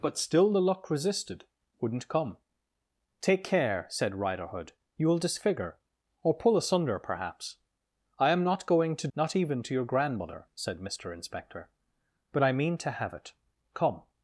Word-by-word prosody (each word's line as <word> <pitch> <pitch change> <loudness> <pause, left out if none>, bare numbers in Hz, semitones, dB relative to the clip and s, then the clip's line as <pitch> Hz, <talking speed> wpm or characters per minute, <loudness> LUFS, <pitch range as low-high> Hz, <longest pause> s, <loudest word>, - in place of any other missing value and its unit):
But 155 - -2
still 185 +6 +5
the 195 -2 +4
luck 190 0 0
resisted; 200 +7 -2 0.3
wouldn't 120 0 -3
come. 160 - -1 0.8
'Take 190 0 +4
care,' 185 -4 +1
said 95 - -1
Riderhood. 95 -4 -5 0.3
'You'll 165 +2 +4
disfigure. 180 +3 -1 0.5
Or - - +4
pull 230 -3 +5
asunder 180 -4 +2
perhaps.' - - -7 0.6
'I - - +5
am 175 +1 +4
not 185 +2 +1
going 165 -2 +4
to 155 - -4
not 155 +4 0
even 145 -9 +1
to 130 - -5
your 130 -1 +1
Grandmother,' 130 -1 -2
said - - -6
Mister 95 -2 -7
Inspector; 85 0 -11 0.6
'but 145 - +2
I 135 -1 +6
mean 155 +6 0
to - - -3
have - - -5
it. - - -15 0.4
Come! - - 0
160 Hz, 155 wpm, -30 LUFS, 125-185 Hz, 0.8 s, I